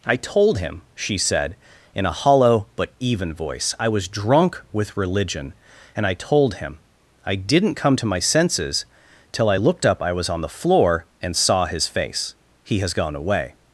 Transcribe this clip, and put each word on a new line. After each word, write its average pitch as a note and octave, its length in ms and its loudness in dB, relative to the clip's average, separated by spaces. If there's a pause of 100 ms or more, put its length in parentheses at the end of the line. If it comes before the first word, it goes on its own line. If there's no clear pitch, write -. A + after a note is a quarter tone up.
"I A#2 100 2
told G3+ 440 2
him," D#2+ 220 -6 (140)
she - 220 -4
said, D#2+ 380 -2 (380)
in G2 120 -2
a F2 60 0
hollow A#2+ 640 4
but - 240 -4
even G2 340 -2
voice. D2+ 460 -6
"I A2+ 80 0
was G#2 200 0
drunk C3 540 2 (100)
with G#2 260 -4
religion, F#2 560 -2 (420)
and G#2+ 100 -2
I A2 80 0
told C#3+ 420 2
him. C#2+ 220 -10 (460)
I G2 100 -2
didn't C3+ 400 0
come C3+ 220 2
to A#2 100 -4
my F#2 120 0
senses F#2 680 -2 (480)
till A2+ 160 0
I G2 80 2
looked G#2+ 300 0
up G2+ 180 2
I F2 100 0
was F2+ 160 -2
on E2+ 120 -4
the D#2+ 80 -6
floor A2+ 560 2 (160)
and F2 140 -4
saw F#2 300 2
his E2 220 -4
face. - 480 -6 (280)
He G#2+ 160 -4
has F#2 140 -2
gone D#2 220 -2
away." D2+ 400 -4 (180)